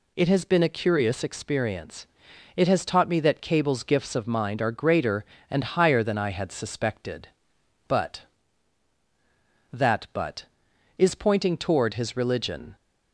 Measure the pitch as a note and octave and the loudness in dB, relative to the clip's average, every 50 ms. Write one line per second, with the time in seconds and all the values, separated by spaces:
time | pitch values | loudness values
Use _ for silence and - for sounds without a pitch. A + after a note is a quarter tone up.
0 | _ _ _ - F3 E3 G3 F#3+ - _ F#3+ F3 E3+ D#3 - - - F3 F3 D#3 | _ _ _ 0 2 4 4 2 2 _ 2 4 4 2 -2 -2 0 2 2 4
1 | A#2+ A2 - - - C#3 - - - - D3 C3+ B2 A2 F#2+ F2 D#2+ - - - | 2 2 0 -2 -6 -8 -8 -12 -6 -2 -2 0 0 -2 -4 -6 -10 -14 -18 -20
2 | - _ _ _ _ - - - - - _ - F3+ E3 F#3+ E3+ - - - F3+ | -20 _ _ _ _ -20 -20 -20 -20 -10 _ 0 4 4 4 2 2 2 2 2
3 | E3+ B2 F3 E3 D3 D3+ - - - - E3+ D#3 C#3+ C#3+ C3+ A#2 - - C#3+ C3+ | 2 4 0 2 2 2 0 0 -2 0 0 2 2 0 -2 -2 0 0 0 0
4 | - - - C3 G#2 A#2 A#2 A2+ G#2+ G2+ G#2+ G#2+ A2+ A2+ A#2 - - D#3+ E3 E3 | 0 -2 -6 -4 -2 -2 -2 -2 -2 -2 -2 -2 -4 -4 -4 0 2 2 2 4
5 | B2+ A#2 G2+ G#2 G#2 _ - - _ _ - C#3 C3 - - F3 E3+ D#3+ C#3 A#2 | 2 2 0 0 -4 _ -20 -20 _ _ -4 -4 -4 -4 0 2 2 4 4 2
6 | A2 A2+ G#2 G#2 G#2 G2+ F#2 G2 G2 F2+ - - - - - - A#2+ A2 - _ | 2 0 -2 -2 -2 -4 -4 -6 -8 -8 -8 -12 -12 -12 -6 -4 -4 -4 -4 _
7 | - G2+ E2 - - - _ _ _ _ _ _ _ _ _ _ _ _ C3+ A2+ | -12 -12 -12 -12 -16 -20 _ _ _ _ _ _ _ _ _ _ _ _ -2 -2
8 | E2+ D#2 - - - _ _ _ _ _ _ _ _ _ _ _ _ _ _ _ | -2 -4 -10 -18 -20 _ _ _ _ _ _ _ _ _ _ _ _ _ _ _
9 | _ _ _ _ _ _ _ _ _ _ _ _ _ _ - A#2+ C3+ A#2+ A2 G2 | _ _ _ _ _ _ _ _ _ _ _ _ _ _ -2 2 2 2 2 2
10 | - _ _ G2+ E2+ D2+ - - - _ _ _ _ _ _ _ _ _ _ - | -2 _ _ -6 -6 -6 -8 -12 -18 _ _ _ _ _ _ _ _ _ _ 2
11 | F#3 F#3 - _ - G#3+ G3+ G3 - F#3 E3+ - - - E3 C#3+ A#2+ A2 F#2+ A2+ | 2 2 2 _ 0 2 2 2 2 -2 -2 -2 0 0 2 2 2 0 0 -4
12 | A#2+ G#2+ - B2+ B2 B2 B2 B2 - - E2+ C#2 A#1+ - - _ _ _ _ _ | -6 -4 -4 -4 -2 0 0 -2 -2 -6 -8 -10 -12 -18 -20 _ _ _ _ _
13 | _ _ | _ _